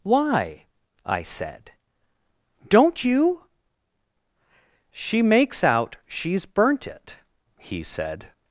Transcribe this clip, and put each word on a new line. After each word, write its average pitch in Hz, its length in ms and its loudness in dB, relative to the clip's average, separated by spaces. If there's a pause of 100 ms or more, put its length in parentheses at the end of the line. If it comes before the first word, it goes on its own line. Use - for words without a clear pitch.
"Why?" 208 600 -2 (400)
I 92 160 -2
said. - 520 -12 (920)
"Don't 294 360 6
you?" 294 420 0 (1400)
"She - 320 -2
makes 226 420 2
out 117 340 0 (100)
she's 180 360 -6
burnt 262 440 0
it," - 320 -18 (360)
he - 280 -10
said. 80 480 -8 (180)